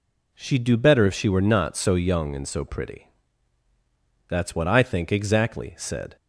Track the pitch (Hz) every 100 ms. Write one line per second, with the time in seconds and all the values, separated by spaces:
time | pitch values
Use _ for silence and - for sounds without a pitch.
0 | _ _ _ _ - 135 120 117 147 135
1 | 98 - 107 95 98 110 78 - - 90
2 | 87 87 73 69 69 80 69 - 65 -
3 | _ _ _ _ _ _ _ _ _ _
4 | _ _ _ 90 87 82 82 120 127 90
5 | 82 104 101 107 113 - 60 85 - 64
6 | 50 -